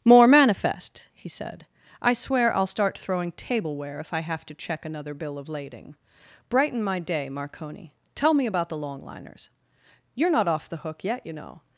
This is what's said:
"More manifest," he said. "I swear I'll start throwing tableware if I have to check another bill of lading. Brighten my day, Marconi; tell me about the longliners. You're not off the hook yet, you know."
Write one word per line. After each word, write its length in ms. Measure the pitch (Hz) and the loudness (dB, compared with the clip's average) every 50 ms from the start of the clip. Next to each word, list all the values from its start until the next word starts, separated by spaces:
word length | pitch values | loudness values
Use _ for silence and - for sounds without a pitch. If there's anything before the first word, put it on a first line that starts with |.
| _ | _
"More 240 | 233 240 240 240 | 10 10 10 10
manifest," 800 | 240 277 302 285 247 190 - - 135 - - - - _ - - _ _ | 10 10 8 8 6 4 2 -2 -4 -2 -4 -8 -10 _ -14 -20 _ _
he 160 | - - 180 | -16 -14 -12
said. 360 | - - - - - 170 - _ _ _ _ - - - | -10 -10 -10 -10 -10 -14 -20 _ _ _ _ -20 -18 -2
"I 120 | - 240 247 | 0 0 0
swear 420 | - - - 269 254 240 233 - | 0 -2 -2 0 2 2 2 2
I'll 120 | 196 190 | 2 0
start 320 | 185 - - 202 196 - | 0 0 0 -2 -2 -2
throwing 360 | - - - 185 180 175 175 | -6 -6 -4 -2 -2 -2 -4
tableware 680 | - - - - 254 226 175 156 147 143 143 143 143 143 | -8 -10 -6 -4 -4 -2 -2 -4 -6 -6 -8 -8 -8 -10
if 140 | 160 - | -10 -6
I 80 | - 160 | -6 -6
have 240 | 160 165 165 156 - | -4 -4 -6 -8 -8
to 80 | - 151 | -16 -16
check 300 | - - - 160 - - | -14 -8 -8 -8 -6 -6
another 300 | 156 156 151 143 147 147 | -8 -8 -8 -8 -8 -8
bill 240 | 147 156 147 143 143 | -8 -8 -8 -8 -8
of 100 | 139 151 | -8 -8
lading. 460 | 156 147 143 135 131 104 - - 151 _ _ _ _ _ - - - - _ _ | -8 -8 -8 -10 -14 -16 -16 -18 -20 _ _ _ _ _ -20 -20 -20 -20 _ _
Brighten 340 | 233 254 294 - - 240 | 0 0 2 2 -2 -4
my 160 | 214 202 190 180 | -2 -2 -2 -4
day, 300 | 165 175 170 151 139 135 | -2 -2 -2 -2 -2 -4
Marconi; 640 | 135 143 143 147 - - 160 151 151 147 - 151 _ _ _ _ _ | -6 -8 -8 -8 -10 -12 -12 -12 -10 -14 -16 -20 _ _ _ _ _
tell 200 | - 277 320 311 | 0 2 4 4
me 120 | 285 262 | 4 2
about 220 | 226 185 180 170 - | 2 0 -2 -2 -2
the 80 | 160 | -4
longliners. 720 | 151 151 143 139 139 151 - - - 139 - - - - - _ _ _ _ _ _ _ _ _ _ _ _ _ | -6 -6 -6 -8 -10 -12 -12 -14 -14 -14 -16 -16 -18 -20 -20 _ _ _ _ _ _ _ _ _ _ _ _ _
You're 160 | 226 302 359 | -2 0 2
not 180 | 330 247 196 170 | 2 2 2 0
off 200 | 160 151 - - | -2 -2 -4 -10
the 100 | 175 143 | -12 -10
hook 260 | - 160 156 - - | -8 -10 -10 -6 -6
yet, 180 | 196 240 262 _ | -6 -6 -6 _
you 80 | 165 | -12
know." 300 | 156 156 - 67 - - _ _ _ | -12 -10 -12 -14 -16 -18 _ _ _